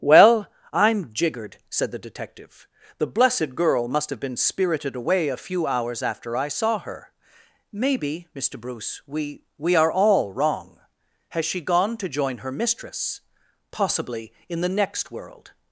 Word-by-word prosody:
"Well, 210 +8 +10 0.2
I'm 210 - +3
jiggered!" 115 -4 -2
said - - -1
the - - -9
detective. - - -13 0.3
"The 155 - +1
blessed 230 - +3
girl 125 -8 +2
must 150 +2 0
have 135 -6 -6
been 130 -3 -5
spirited 160 -8 +1
away 160 +6 +1
a 130 - -1
few 180 +1 -3
hours 120 -1 -2
after 120 0 -3
I 140 +2 0
saw 220 +7 0
her. - - -11 0.6
Maybe, 205 - -2
Mister 135 -1 -2
Bruce, 120 -1 -7
we 145 0 -6
we 175 +4 +2
are 160 0 +5
all 195 - +4
wrong. - - -2 0.5
Has 165 -1 -3
she 180 +3 -1
gone 185 +7 +1
to 190 - -4
join 135 -4 -2
her 130 0 -7
mistress?" 230 - -2 0.5
"Possibly 120 - -2 0.2
in 170 -1 -4
the 180 - +1
next 200 +1 -1
world." - - -13
160 Hz, 155 wpm, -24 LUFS, 130-195 Hz, 0.6 s, Well